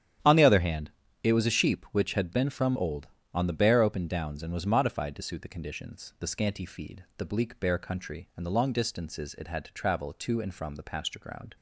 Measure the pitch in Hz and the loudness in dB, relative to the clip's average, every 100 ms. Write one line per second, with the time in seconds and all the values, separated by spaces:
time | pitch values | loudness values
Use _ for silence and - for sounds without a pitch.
0 | _ _ 147 160 143 98 85 78 76 _ | _ _ 6 8 10 8 4 -2 -6 _
1 | _ _ 113 113 113 - 156 - - 101 | _ _ 2 4 4 2 2 0 -2 -2
2 | 95 - 87 123 139 - 131 131 87 73 | 0 0 0 0 -2 0 0 0 -2 -4
3 | - _ _ - 87 80 104 123 110 95 | -8 _ _ -2 -2 4 6 6 4 0
4 | 85 90 76 73 82 85 92 117 135 - | -2 -2 -4 -6 -4 -4 0 2 2 -2
5 | 76 71 - 85 - 87 78 - 82 80 | -6 -6 -10 -10 -10 -10 -8 -10 -12 -14
6 | - _ 87 - 104 - 90 - 78 - | -18 _ -8 -2 -4 -4 -10 -10 -12 -14
7 | - - 95 104 117 - 92 87 - 92 | -18 -10 -4 -2 -2 -2 0 0 -2 -8
8 | - 78 85 - 87 104 135 120 113 - | -6 -12 -12 -8 -2 0 0 -2 -4 -6
9 | 80 - 73 - 80 82 - - 101 85 | -10 -8 -10 -10 -8 -8 -8 -4 -2 -2
10 | 73 - - 117 104 - 76 73 - 80 | -4 -8 -4 -4 -4 -8 -8 -8 -8 -8
11 | - - - - - - | -8 -10 -14 -14 -14 -18